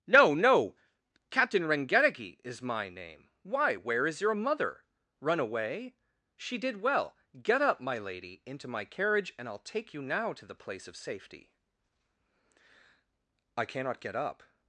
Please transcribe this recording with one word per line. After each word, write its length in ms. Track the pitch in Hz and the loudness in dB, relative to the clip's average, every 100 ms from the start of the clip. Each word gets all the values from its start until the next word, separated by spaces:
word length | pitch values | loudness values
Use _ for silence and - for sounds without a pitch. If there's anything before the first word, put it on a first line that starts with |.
| - | 8
"'No, 260 | 254 220 | 8 10
no! 420 | 147 233 214 101 - _ _ _ _ _ | 6 6 6 4 -6 _ _ _ _ _
Captain 340 | 262 247 190 | 0 2 2
Rengetegi 760 | 160 147 131 226 294 147 98 - | 2 0 4 4 4 0 -14 -12
is 180 | 123 - | -14 -8
my 280 | 123 113 98 | -4 -4 -4
name. 400 | 90 85 76 - _ | -10 -16 -18 -20 _
Why, 320 | 185 262 294 | -6 0 0
where 340 | 101 107 117 151 | 0 0 0 0
is 140 | 151 | 0
your 120 | 208 | -2
mother? 500 | 214 240 302 98 67 _ _ _ _ | 0 -2 -2 -2 -6 _ _ _ _
Run 200 | 143 170 | -2 0
away? 560 | 113 113 110 175 254 _ _ _ _ _ | 0 -2 -4 -6 -10 _ _ _ _ _
She 220 | - 247 | -10 -6
did 240 | 254 208 | -6 -2
well. 340 | 226 254 - _ _ 131 | 0 0 -2 _ _ -8
Get 200 | 123 254 | 0 2
up, 180 | 285 - | 2 0
my 180 | 127 120 | -4 -4
lady, 440 | 101 90 90 92 - | -6 -10 -12 -16 -14
into 220 | 139 127 | -12 -8
my 180 | 113 101 | -8 -8
carriage, 480 | - 202 208 185 - | -4 0 0 -2 -12
and 100 | 123 | -10
I'll 120 | 101 | -10
take 340 | - 220 220 | -8 -8 -8
you 80 | 147 | -10
now 320 | 131 175 226 | -4 -4 -4
to 120 | 147 98 | -8 -14
the 100 | 95 | -14
place 320 | - 95 - | -10 -10 -12
of 80 | 82 | -14
safety.' 580 | - 101 - 80 _ _ _ _ _ _ _ _ _ _ _ _ _ _ _ _ _ _ _ _ _ - | -10 -10 -12 -20 _ _ _ _ _ _ _ _ _ _ _ _ _ _ _ _ _ _ _ _ _ -6
"'I 100 | 110 | -4
cannot 340 | 131 131 117 | -4 -6 -6
get 160 | 113 110 | -8 -6
up.' 280 | 143 - - _ | -6 -10 -20 _